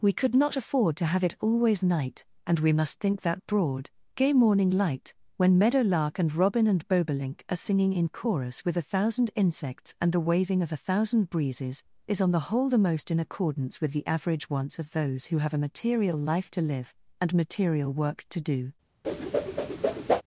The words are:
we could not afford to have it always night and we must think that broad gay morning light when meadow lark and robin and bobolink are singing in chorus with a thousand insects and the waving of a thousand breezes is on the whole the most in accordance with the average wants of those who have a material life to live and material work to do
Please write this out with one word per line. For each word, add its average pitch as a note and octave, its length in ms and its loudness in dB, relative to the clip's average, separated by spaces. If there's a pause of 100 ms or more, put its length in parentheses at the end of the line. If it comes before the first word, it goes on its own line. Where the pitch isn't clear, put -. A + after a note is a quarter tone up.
we G3+ 120 4
could B3+ 200 0
not C#4+ 240 2
afford A3 400 0
to F3 80 -2
have F3 200 0
it F3 180 -2
always A3 420 2
night D#3 400 -2 (220)
and E3 120 2
we D#3 140 4
must D#3 300 0
think G3+ 200 0
that F3 240 -4
broad C#3+ 440 -2 (260)
gay C4+ 160 2
morning G#3 380 4
light F#3 420 -2 (240)
when F3+ 220 6
meadow A#3 240 4
lark E3 360 0
and D#3+ 160 0
robin G#3 340 2
and F#3 200 0
bobolink C#3+ 640 -2
are F3+ 120 -2
singing G3 300 2
in F3 160 0
chorus C#3 560 -4
with F3 140 -2
a D#3+ 100 -6
thousand A3 480 0
insects E3 640 -2
and E3+ 140 0
the E3 120 0
waving F#3 360 2
of D#3+ 100 -4
a D#3 100 -6
thousand G#3 460 0
breezes C3 560 -4 (240)
is F#3+ 140 -2
on F3+ 100 4
the D#3 160 0
whole B3+ 220 0
the B3 80 2
most F3 320 0
in E3 100 2
accordance D3 600 -4
with C#3+ 100 -2
the D3 140 -4
average D#3+ 420 -2
wants C#3 320 -4
of D3+ 120 -8
those C#3 340 -2
who E3 120 -2
have D3 140 0
a D3+ 60 -2
material F#3 600 -2
life D#3 340 -2
to F3 100 -2
live C#3 320 -4 (260)
and F3 140 0
material D#3+ 580 0
work D3 380 -4
to E3+ 100 -6
do C3+ 320 -2 (1700)